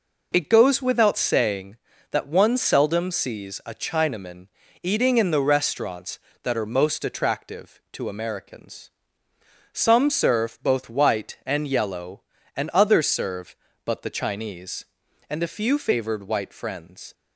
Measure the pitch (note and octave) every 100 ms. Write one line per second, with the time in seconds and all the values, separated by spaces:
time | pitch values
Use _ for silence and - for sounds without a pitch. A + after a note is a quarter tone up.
0 | _ _ _ F3+ - A3 C4 C4 B3+ A#3
1 | G#3 - - C#3+ A2+ G2 F#2+ G2+ _ _
2 | _ D3 C3+ E3 G#3+ B3 - C#3+ D3+ E3+
3 | F#3 E3+ C3+ A2 G2 - - A2+ - D#3+
4 | D#3 A2 F#2 F2 F#2 _ _ _ F3+ G#3
5 | B3+ A#3+ F#3+ D#3 C#3 D3 - - G#2 F2+
6 | F#2 - _ _ B2+ A2+ G#2+ B2+ D3+ -
7 | C3+ - B2+ A2 - F2+ - _ _ -
8 | A2+ G2+ A2+ G2+ _ - - - - _
9 | _ _ _ _ _ _ _ - - A#3
10 | C#4+ - D3 A#2 A#2 - C#3 C3 - A#2
11 | C#3+ A2 G#2+ - - D3 D3 B2+ G#2 F2+
12 | F2+ G2 _ _ _ - D3+ F3 G3+ G3
13 | - - G2+ F#2 F2+ _ _ _ - A2
14 | A2 - A#2+ G2+ A2 F2+ F#2+ - - _
15 | _ _ _ D3+ E3 - A3 C#4+ - A#2+
16 | G#2+ G#2+ G2 G#2+ G2+ - A2+ F#2 E2 F2+
17 | - _ _